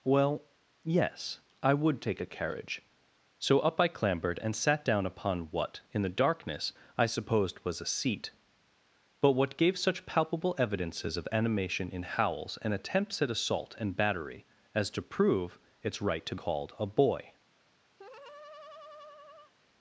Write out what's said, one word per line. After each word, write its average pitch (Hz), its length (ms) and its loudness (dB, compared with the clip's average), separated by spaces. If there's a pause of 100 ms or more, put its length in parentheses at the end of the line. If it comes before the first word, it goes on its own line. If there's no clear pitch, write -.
Well, 139 420 4 (380)
yes, - 580 0 (200)
I 135 140 4
would 147 260 2
take 98 220 -2
a 87 40 -2
carriage; - 580 -6 (540)
so 139 220 4
up - 220 0
I 175 80 2
clambered 87 500 0
and 110 160 -2
sat 151 300 0
down 104 200 2
upon 90 460 -4
what 78 300 -4 (100)
in 104 120 0
the 92 120 -2
darkness 123 560 -2 (260)
I 120 80 4
supposed 110 600 0
was 87 160 -4
a 82 40 -8
seat, - 460 -4 (880)
but 139 140 6
what 131 240 2
gave 180 200 4
such - 280 -2
palpable 165 520 0
evidences 90 600 -2
of 82 160 -6
animation 101 580 0
in 90 120 -6
howls 85 580 -2
and 107 120 0
attempts - 480 -2
at 131 80 2
assault - 480 -2
and 101 160 -2
battery, 85 520 -2 (280)
as 104 180 2
to 95 100 -4
prove 107 580 2 (240)
its 107 180 -4
right 85 260 0
to - 80 -4
called 76 460 -4
a 107 60 0
boy. 101 480 2 (2500)